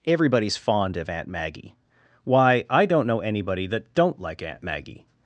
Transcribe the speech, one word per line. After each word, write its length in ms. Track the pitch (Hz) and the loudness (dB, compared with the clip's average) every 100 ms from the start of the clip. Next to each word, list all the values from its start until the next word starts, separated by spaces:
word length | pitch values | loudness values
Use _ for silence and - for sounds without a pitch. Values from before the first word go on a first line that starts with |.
Everybody's 520 | - 165 151 120 104 - | 0 2 4 2 0 -2
fond 400 | - 104 95 90 | 0 0 0 -4
of 120 | 82 | -6
Aunt 180 | 82 - | -8 -8
Maggie. 480 | 87 80 73 - _ _ _ _ _ | -8 -8 -10 -20 _ _ _ _ _
Why, 420 | - 131 127 123 - | 2 4 6 4 2
I 180 | 139 196 | 0 2
don't 180 | 165 | 2
know 140 | 117 113 | 2 -2
anybody 480 | 107 107 95 92 95 | -2 -2 -2 -4 -4
that 260 | 110 - | -6 -2
don't 260 | - 175 - | 0 0 0
like 220 | 87 - | -10 -10
Aunt 220 | 80 - | -12 -10
Maggie." 420 | 87 76 69 58 _ _ | -8 -8 -10 -20 _ _